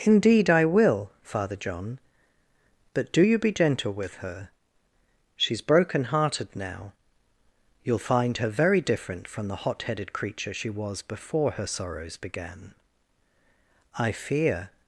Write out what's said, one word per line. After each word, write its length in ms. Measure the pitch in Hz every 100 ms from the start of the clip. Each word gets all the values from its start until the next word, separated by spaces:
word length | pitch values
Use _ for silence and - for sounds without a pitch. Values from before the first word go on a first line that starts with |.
"Indeed 460 | 214 214 220 226 180
I 160 | 165
will, 460 | 160 190 220 101 98 _
Father 340 | - 110 98
John, 440 | 98 101 87 101 127 _ _ _ _ _ _ _ _ _
but 160 | - -
do 100 | 156
you 180 | 202 226
be 140 | 220
gentle 400 | 202 160 131 110
with 240 | 101 95
her. 340 | - 95 92 95 _ _ _ _ _ _ _ _
She's 260 | _ - 110
broken 440 | - 160 180 151
hearted 500 | 120 151 151 - 110
now; 380 | 98 95 90 101 _ _ _ _ _ _ _ _ _
you'll 160 | - 113
find 380 | - 123 123 117
her 100 | 117
very 320 | 107 170 196
different 480 | 135 110 - 92 -
from 220 | - 104
the 180 | 95 135
hot 160 | 113
headed 300 | - 104 95
creature 400 | - 104 - -
she 160 | 98 110
was 320 | 104 104 98
before 500 | - 107 - 160 139
her 160 | - 101
sorrows 480 | - 90 80 82
began." 600 | - 98 95 87 90 95 _ _ _ _ _ _ _ _ _ _ _ _
"I 200 | - 113
fear 560 | - - 143 160 87 90 _